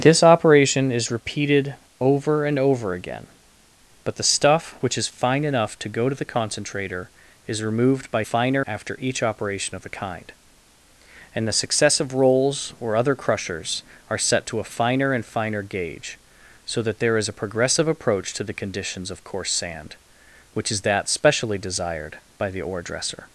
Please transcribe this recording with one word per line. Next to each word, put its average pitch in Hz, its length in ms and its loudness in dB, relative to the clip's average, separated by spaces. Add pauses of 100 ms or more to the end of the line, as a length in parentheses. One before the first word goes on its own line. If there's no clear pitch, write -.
This 160 220 8
operation 147 680 8
is 117 200 -2
repeated 139 640 0 (240)
over 143 440 2
and 147 140 0
over 127 360 2
again; 69 340 -10 (760)
but - 140 -4
the - 140 2
stuff - 480 2
which - 180 0
is 113 140 -4
fine 131 320 0
enough 131 340 -2
to 107 200 -8
go 117 120 2
to 143 60 -2
the - 180 -10
concentrator 98 800 -6 (360)
is 107 140 -4
removed 120 480 2
by 110 160 0
finer 131 400 0
after - 340 -8
each 127 220 -4
operation 104 540 -4
of 95 80 -12
the - 80 -16
kind; 90 420 -10 (1000)
and 113 120 -2
the 104 140 0
successive 131 540 2
rolls 131 680 2
or 113 160 -2
other 127 180 2
crushers - 680 -4 (280)
are 107 160 -2
set - 200 0
to 110 140 -4
a - 120 -10
finer 131 400 0
and 117 140 -2
finer 110 360 -4
gauge, 95 560 -8 (460)
so - 160 -4
that 110 200 -2
there 117 180 2
is 104 100 -2
a - 120 -12
progressive 113 480 0
approach 113 440 -2
to - 120 -6
the 101 160 -8
conditions 95 500 -8
of 90 140 -12
coarse - 280 -6
sand, 82 440 -8 (580)
which 110 180 -2
is 101 100 -2
that 101 280 2
specially 120 480 2
desired 85 580 -6 (220)
by 104 100 -2
the 92 140 -6
ore 87 180 -6
dresser. - 440 -10 (100)